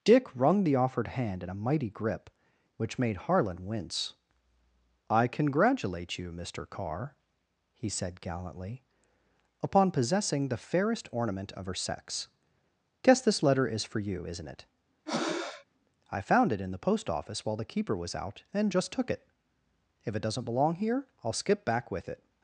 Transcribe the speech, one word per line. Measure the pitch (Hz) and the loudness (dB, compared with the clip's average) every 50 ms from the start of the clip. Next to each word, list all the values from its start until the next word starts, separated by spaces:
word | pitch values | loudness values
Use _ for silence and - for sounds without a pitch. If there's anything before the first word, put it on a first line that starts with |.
| _ | _
Dick | - 226 262 254 - - | 8 8 8 8 0 -2
wrung | 120 127 147 185 208 196 | 2 4 4 4 4 4
the | 156 139 | 4 4
offered | 127 127 127 - 123 110 - | 4 4 2 2 -2 -4 -2
hand | - 135 123 107 92 90 92 | -2 -2 -2 -2 -2 -4 -6
in | 90 | -6
a | 95 | -6
mighty | 101 107 123 151 160 135 101 | -4 0 0 0 0 0 -4
grip | - - 107 110 90 - _ - _ _ _ _ _ _ _ _ _ | -4 -2 -2 -2 -2 -2 _ -18 _ _ _ _ _ _ _ _ _
which | - 113 110 - | -4 -4 -4 0
made | - 123 117 104 | -2 0 0 -2
Harlan | 90 - - 180 190 135 98 87 90 90 | -4 -2 2 2 2 2 0 -4 -8 -8
wince. | 98 113 107 80 82 - - - - - _ _ _ _ _ _ _ _ _ _ _ _ _ _ _ _ _ _ _ | -6 -6 -6 -6 -6 -6 -8 -8 -8 -10 _ _ _ _ _ _ _ _ _ _ _ _ _ _ _ _ _ _ _
"I | 110 113 120 | 4 4 4
congratulate | 127 - - 151 147 131 147 190 240 277 247 - 101 87 85 87 - - | 2 2 0 0 2 4 4 4 4 4 2 -2 -4 -4 -4 -6 -8 -8
you, | - 92 87 | -8 -8 -8
Mister | 85 87 90 - - - 78 | -8 -8 -10 -10 -10 -10 -12
Carr," | _ - - 98 82 78 90 117 147 _ _ _ _ _ _ _ _ _ _ _ _ _ | _ -8 -8 -6 -6 -4 -6 -6 -8 _ _ _ _ _ _ _ _ _ _ _ _ _
he | _ - 104 | _ -6 -6
said | - - 101 90 90 - | -4 -4 -6 -6 -8 -8
gallantly, | - 98 82 87 90 87 - 87 92 98 120 131 _ _ _ _ _ _ _ _ _ _ _ _ _ _ _ _ | -8 -8 -6 -6 -8 -8 -8 -8 -8 -8 -10 -12 _ _ _ _ _ _ _ _ _ _ _ _ _ _ _ _
"upon | - - - 196 190 185 | -8 4 6 6 6 6
possessing | 180 143 120 117 180 202 202 - 156 143 139 | 4 2 2 2 2 0 0 0 -2 -2 0
the | 131 120 | 0 -2
fairest | - - - - 175 196 220 233 - - - | -4 -4 0 0 0 2 0 -2 -4 -8 -6
ornament | - 120 117 113 95 95 98 - | -4 -2 -2 0 -2 -4 -6 -8
of | - - 95 | -10 -10 -8
her | 95 90 | -6 -6
sex. | - - - - - _ - - - - _ _ _ _ _ _ _ _ _ _ _ _ _ _ _ | -6 -4 -6 -6 -8 _ -10 -8 -8 -8 _ _ _ _ _ _ _ _ _ _ _ _ _ _ _
Guess | - 262 254 254 | 6 6 6 8
this | - 220 202 - | 6 2 2 4
letter | - 139 135 135 131 | 4 4 6 4 4
is | - 110 107 - | 2 0 -4 -6
for | - - 113 | -4 -4 -4
you, | 101 101 95 85 85 | -4 -4 -4 -6 -6
isn't | 85 90 87 78 | -8 -8 -10 -10
it? | 69 65 - - _ _ _ _ _ _ _ _ 311 - - - 330 320 359 - 640 - - - _ _ _ _ _ _ _ _ _ | -12 -14 -16 -20 _ _ _ _ _ _ _ _ -4 -4 -2 -2 -2 -4 -4 -6 -8 -12 -14 -20 _ _ _ _ _ _ _ _ _
I | - 101 | -8 -8
found | - - 196 240 254 170 | 2 4 4 4 4 4
it | 110 95 | 0 -2
in | 98 92 | -4 -6
the | 95 92 | -6 -4
post | - 185 214 208 - - | 0 0 0 0 -2 -4
office | 85 73 - - 104 - - | -4 -4 -4 -6 -10 -6 -4
while | 110 107 | -6 -6
the | 104 107 | -6 -8
keeper | - - 208 214 - 113 | -6 -4 -4 -2 -2 -4
was | 87 85 87 - | -4 -4 -6 -6
out, | 78 80 95 - - _ _ | -6 -8 -8 -10 -14 _ _
and | - 202 214 208 | -4 -2 -2 2
just | 180 185 175 - | 2 0 0 0
took | - - 240 - | -4 -4 -2 -2
it. | 131 - _ _ _ _ _ _ _ _ _ _ _ _ _ _ _ _ _ | -4 -6 _ _ _ _ _ _ _ _ _ _ _ _ _ _ _ _ _
If | 120 101 | -6 -4
it | 107 | -2
doesn't | - 110 107 131 110 | -2 -2 -4 -4 -4
belong | 113 117 127 143 160 170 | -2 0 2 2 2 2
here, | 170 214 220 240 269 277 _ _ _ | 0 -2 -2 -2 -2 -4 _ _ _
I'll | - 117 | -6 -4
skip | 110 - - - 208 - _ | -4 -2 0 0 0 0 _
back | 120 113 120 - - | 0 0 0 -2 -2
with | 98 85 - - | -6 -6 -6 -8
it." | - - _ _ _ _ | -12 -12 _ _ _ _